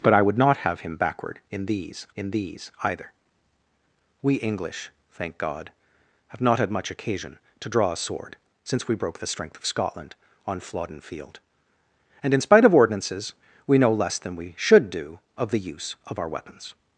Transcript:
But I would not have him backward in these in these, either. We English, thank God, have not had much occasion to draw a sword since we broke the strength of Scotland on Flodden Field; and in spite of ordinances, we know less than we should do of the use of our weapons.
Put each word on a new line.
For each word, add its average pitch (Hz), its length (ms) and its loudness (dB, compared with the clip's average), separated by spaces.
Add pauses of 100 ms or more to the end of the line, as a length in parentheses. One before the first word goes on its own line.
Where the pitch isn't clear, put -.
But 113 100 6
I 104 80 8
would 101 160 2
not 135 200 4
have 87 240 -4
him 82 140 -8
backward - 440 -4 (100)
in 98 160 -8
these 98 500 -6
in 101 160 -8
these, 95 420 -6 (120)
either. 92 300 -4 (1080)
We 139 120 2
English, 101 560 -6 (220)
thank 85 240 -8
God, 78 340 -6 (580)
have - 120 -12
not 120 180 4
had 101 120 0
much 95 200 -4
occasion 90 460 -8 (240)
to - 80 -10
draw 104 240 2
a 82 40 -6
sword - 400 -10 (260)
since - 240 -4
we 117 80 0
broke 92 240 -6
the 90 80 -8
strength - 300 -10
of - 100 -10
Scotland - 480 -6 (320)
on 95 120 -4
Flodden 85 420 -8
Field; - 380 -16 (840)
and 135 100 2
in 135 80 4
spite 214 240 8
of 202 100 8
ordinances, 107 600 4 (340)
we 139 100 6
know 123 140 6
less 101 260 -2
than 90 200 -10
we 87 180 -12
should 156 340 6
do 82 300 -10 (160)
of 120 140 -4
the 113 100 0
use 85 360 -10 (120)
of 107 100 -8
our 85 120 -6
weapons. - 440 -12 (240)